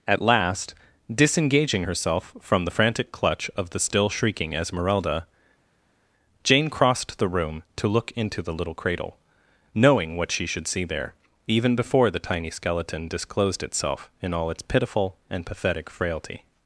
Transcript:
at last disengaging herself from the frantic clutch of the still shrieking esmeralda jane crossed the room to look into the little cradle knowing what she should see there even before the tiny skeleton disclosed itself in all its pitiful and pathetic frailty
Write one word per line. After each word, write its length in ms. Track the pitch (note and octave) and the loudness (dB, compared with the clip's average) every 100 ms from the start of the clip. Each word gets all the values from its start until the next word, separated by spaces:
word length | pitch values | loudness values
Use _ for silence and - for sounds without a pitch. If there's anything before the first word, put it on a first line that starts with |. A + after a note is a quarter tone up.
| - | 2
at 140 | G2+ | 2
last 520 | G#2+ A#2 F2+ F#2+ - - _ _ - | 6 4 4 -2 -8 -14 _ _ -8
disengaging 720 | A#2 D3+ - D3 C#3 D3+ G2+ | 2 4 4 2 2 2 0
herself 520 | F2 F2 F2+ E2+ - - | -2 -2 0 -2 -4 -20
from 240 | - F#2+ | 0 2
the 60 | E2+ | 2
frantic 420 | - A2 A2+ - | 2 2 2 -6
clutch 380 | - E2+ D#2+ - - | 0 0 0 -4 -6
of 140 | F2 | -6
the 100 | F#2+ | -4
still 280 | - G#2 G2+ | 0 2 2
shrieking 460 | - A2+ G2+ D#2+ | 2 -2 -2 -4
esmeralda 720 | D#2 E2+ F2 F2+ G2+ E2+ D#2 - _ _ _ _ _ _ _ _ _ _ _ | -4 -4 -2 0 0 0 -2 -6 _ _ _ _ _ _ _ _ _ _ _
jane 260 | - C3+ D#3 | 2 4 2
crossed 480 | - B2+ B2+ - - | 2 2 2 -4 -2
the 100 | G2 | 0
room 340 | F2 D#2 D#2 - - | 0 -2 -6 -10 -4
to 120 | G#2+ | 0
look 240 | A2+ - | 0 -2
into 280 | - G#2+ - | -6 -4 -4
the 140 | E2+ | -6
little 200 | D#2+ E2+ | -6 -6
cradle 440 | D#2+ F#2 F2 - - _ _ _ _ _ | -4 -4 -4 -6 -12 _ _ _ _ _
knowing 420 | G#2+ C3 B2+ D#2+ E2+ | 4 6 6 0 -4
what 140 | E2+ | -2
she 160 | - E2+ | -2 -4
should 220 | F2+ E2 | -4 -4
see 160 | F#2+ | -4
there 300 | F2 D2+ C#2 _ _ _ - | -2 -4 -6 _ _ _ 0
even 280 | A2 B2 A#2+ | 2 4 0
before 340 | A#2+ C3+ A#2 | 2 4 4
the 80 | F2 | 2
tiny 320 | - F2 E2 | -4 -4 -4
skeleton 560 | - F2+ E2+ E2 D#2+ D#2+ | -6 -2 -2 -4 -6 -6
disclosed 560 | E2+ - - G2 - | -6 -4 0 0 -2
itself 480 | - - D2 C2+ - _ | -6 -4 -4 -4 -10 _
in 140 | F#2 | -4
all 160 | E2+ E2 | -2 -4
its 120 | E2 | -6
pitiful 540 | - B2+ A#2 A2 F#2+ - _ | -2 0 0 0 -2 -4 _
and 160 | F#2+ - | -8 -8
pathetic 420 | - F#2 E2 - | -4 -2 -2 -6
frailty 540 | - F2 D#2 - F2 _ _ | -4 -4 -4 -8 -14 _ _